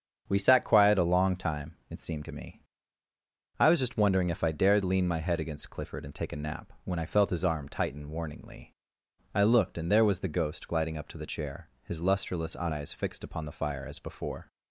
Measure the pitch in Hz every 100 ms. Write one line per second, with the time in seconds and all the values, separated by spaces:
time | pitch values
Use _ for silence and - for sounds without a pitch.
0 | _ _ _ 101 - 131 - 110 101 101
1 | 87 90 95 92 - 73 78 - _ 85
2 | - 78 73 73 73 - _ _ _ _
3 | _ _ _ _ _ _ 131 170 131 -
4 | 104 92 90 82 80 76 95 104 92 95
5 | 90 82 80 82 78 73 - - 73 73
6 | 71 - 80 73 76 73 - - - 87
7 | 80 104 101 87 87 80 71 - 85 71
8 | 73 80 80 76 - 55 - _ _ _
9 | _ _ _ 101 104 120 90 - 82 107
10 | 107 95 87 85 78 - - 85 80 78
11 | - 78 78 - 73 71 - _ - 80
12 | 87 98 - 87 80 - 82 76 73 -
13 | 95 - - 85 76 - 76 69 67 73
14 | - - 78 67 - _ _